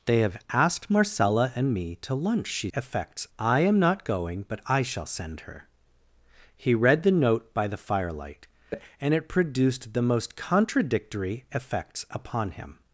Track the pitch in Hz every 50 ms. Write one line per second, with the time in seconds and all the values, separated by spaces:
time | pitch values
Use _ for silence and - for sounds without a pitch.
0 | _ - 117 117 110 104 90 - _ - - 120 147 175 - - - - 202 208
1 | 208 208 - - 104 101 104 113 127 127 - 123 131 139 117 92 87 82 85 -
2 | - - 131 135 160 202 240 196 - - - - - 95 - 135 123 - - 107
3 | 82 _ _ - - - _ - 110 113 123 139 165 196 214 202 180 165 185 202
4 | _ - 104 92 87 87 87 98 101 _ 110 - _ - 131 135 127 127 - -
5 | 82 - - - 85 80 80 78 - - - 76 - _ _ _ _ _ _ _
6 | _ _ _ _ _ _ _ - - _ _ _ - 127 120 110 117 123 143 160
7 | 165 196 190 175 139 117 113 113 - _ _ 110 104 101 104 - - - 104 98
8 | 92 87 80 73 71 73 73 _ - _ _ _ _ _ - - - - - _
9 | 143 143 156 160 156 - - 185 180 156 127 131 131 131 127 - - 113 107 123
10 | 120 120 123 113 - - - - - - 175 196 220 214 - 269 202 127 113 107
11 | - _ - 104 95 92 107 127 - _ - 127 - - - 92 - _ _ -
12 | - _ - - - - - 113 107 92 - - - 71 71 _ _ _